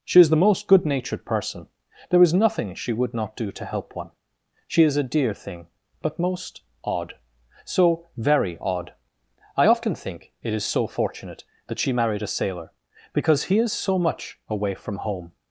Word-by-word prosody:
She 180 - +6
is 170 -3 +10
the 160 - +5
most 190 +5 +3
good 190 -3 +7
natured 140 -4 -2
person; - - -3 0.4
there 180 0 +6
is 175 -2 +7
nothing 200 - +2
she 120 - -4
would 120 +2 -1
not 110 -2 -4
do 110 -5 -4
to - - -9
help - - -6
one; - - -8 0.6
she 165 - +5
is 150 -2 +3
a 145 - +2
dear 130 -4 0
thing, 85 -4 -11 0.3
but 155 - -3
most 180 +1 -3 0.2
odd, - - -4 0.5
so 170 -2 +2
very 115 - +2
odd. 90 -2 -4 0.6
I - - +5
often - - +3
think - - -10
it 110 - -2
is 110 -2 -1
so - - 0
fortunate - - -5 0.2
that - - -6
she 130 - +1
married 115 -4 0
a 105 - -3
sailor, 90 -4 -3 0.4
because 155 -3 +3
he 195 +3 +2
is 230 -1 +1
so 190 -2 0
much 165 -2 -2
away 105 -2 -2
from 100 +1 -7
home." 90 -6 -6
130 Hz, 185 wpm, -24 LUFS, 105-170 Hz, 0.6 s, is